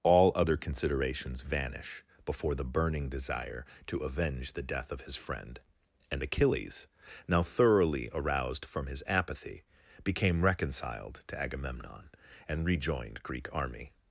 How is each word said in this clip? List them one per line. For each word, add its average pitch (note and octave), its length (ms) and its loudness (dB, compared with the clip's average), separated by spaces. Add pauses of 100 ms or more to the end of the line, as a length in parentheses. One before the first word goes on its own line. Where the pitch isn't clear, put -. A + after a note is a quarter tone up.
All F2+ 300 10
other D#2+ 240 4
considerations C2 840 -2
vanish - 600 -6 (220)
before D2 300 -2
the C2+ 100 -4
burning D2+ 440 0
desire A#1+ 560 -6 (220)
to - 120 -4
avenge C#2 540 -2
the C#2+ 100 -6
death C2+ 280 -6
of C#2 100 -8
his - 140 -8
friend; A1+ 440 -10 (500)
and C2+ 140 -4
Achilles, C2 640 0 (400)
now F2 160 4
thoroughly E2+ 720 4
aroused C2+ 520 -2
from C#2+ 220 -6
his C#2 180 -6
apathy, - 580 -2 (400)
became F2+ 400 2
reconciled C2 840 0
to - 120 -8
Agamemnon, B1 680 -8 (380)
and D#2+ 180 -2
rejoined C#2 580 0
Greek B1 300 -6
army. B1 400 -6 (160)